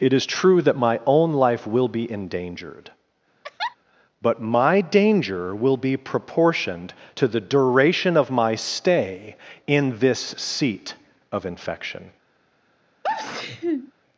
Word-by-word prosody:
It 130 0 +3
is 135 - +3
true 185 -2 +4
that 150 - +3
my 120 -3 +1
own 160 +4 +4
life 120 -5 +1
will 125 +4 +1
be 115 +1 -5
endangered; 90 -4 -10 1.3
but 115 - 0
my 120 - +3
danger 190 - +2
will 135 +6 +1
be 135 +1 -2
proportioned 135 - -1 0.2
to - - +2
the 115 - -2
duration 140 - +3
of 140 -4 +4
my 115 -3 +1
stay 110 - -2 0.3
in 140 -5 +1
this 130 +2 +2 0.2
seat - - -3 0.4
of - - -5
infection. - - -9
125 Hz, 115 wpm, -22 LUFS, 110-145 Hz, 1.3 s, true